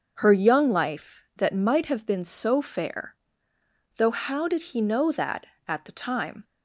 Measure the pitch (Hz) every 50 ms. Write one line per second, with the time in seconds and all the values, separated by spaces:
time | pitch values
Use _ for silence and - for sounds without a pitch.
0 | _ _ _ - - 208 202 190 196 220 247 285 302 262 202 175 151 147 151 156
1 | - - - - _ _ _ - 202 165 - 196 196 220 269 320 311 - 294 220
2 | - - 202 185 175 - - - - 220 247 294 - - - 180 165 - - -
3 | - - _ _ _ _ _ _ _ _ _ _ _ _ _ _ _ _ _ -
4 | 226 226 226 - - - 269 285 330 339 349 320 - - - 233 214 208 220 240
5 | 302 320 - - 143 - - - - - _ _ _ - 127 - _ - - -
6 | - 247 254 233 156 - - - - _ _ _